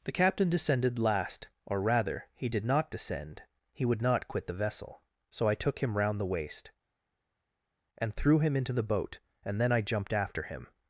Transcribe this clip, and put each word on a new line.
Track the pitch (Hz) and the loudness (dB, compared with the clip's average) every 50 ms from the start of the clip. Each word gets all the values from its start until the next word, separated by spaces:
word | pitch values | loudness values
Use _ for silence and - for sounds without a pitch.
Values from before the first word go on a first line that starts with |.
| _ | _
The | - | -4
captain | - - 180 190 - - 196 175 | 2 4 4 4 4 2 2 2
descended | 165 160 - - 139 123 123 127 120 | 2 0 2 2 2 4 2 0 0
last, | 120 113 110 104 98 90 - - - - - _ _ _ | 2 2 2 4 2 0 -2 -8 -14 -18 -20 _ _ _
or | - 101 98 | -2 -2 0
rather, | 95 110 120 120 107 87 71 69 - _ _ | 2 2 2 2 2 0 -4 -6 -8 _ _
he | _ 135 117 | _ -6 -2
did | 117 107 107 | -2 -2 0
not | 117 135 151 156 - | 2 0 0 0 -2
descend, | - - - - 90 71 76 78 76 - - _ _ _ _ _ | -6 -8 -4 -4 -4 -6 -6 -8 -12 -16 -18 _ _ _ _ _
he | _ - 135 | _ -2 0
would | 120 117 107 | 0 0 2
not | 117 127 123 - - - | 2 2 2 0 -2 -4
quit | - - - | -6 -6 -4
the | - | -4
vessel; | 87 92 104 107 - - - - - - _ _ _ _ _ _ | -4 -2 -2 -2 -2 -6 -10 -12 -14 -20 _ _ _ _ _ _
so | - - 117 107 | -4 0 2 2
I | 107 | 2
took | - - 143 - - | 2 0 -2 0 0
him | 139 120 104 | -2 0 2
round | 104 104 104 107 101 | 2 2 0 0 0
the | 101 90 | -2 -2
waist, | 92 85 76 73 - - - - _ _ _ _ _ _ _ _ _ _ _ _ _ _ _ _ _ _ _ _ _ _ _ _ _ - | -2 -2 -2 -6 -10 -14 -14 -16 _ _ _ _ _ _ _ _ _ _ _ _ _ _ _ _ _ _ _ _ _ _ _ _ _ -6
and | 117 110 - | -6 -4 -2
threw | - - 143 156 156 | 2 4 4 6 6
him | 156 156 139 | 4 2 2
into | 135 127 - 123 | 0 0 0 0
the | 123 113 | -2 0
boat, | 104 107 95 - - - - _ _ _ _ _ | 2 0 0 0 -4 -10 -20 _ _ _ _ _
and | 101 104 104 | -6 -2 0
then | 120 123 | 2 2
I | 123 117 | 2 2
jumped | 107 - 117 104 101 - 110 | 2 0 -2 -2 -2 -2 -2
after | 104 98 - - 80 | -2 -2 -2 -4 -8
him. | 78 - - 64 60 - _ _ _ | -6 -6 -10 -12 -12 -16 _ _ _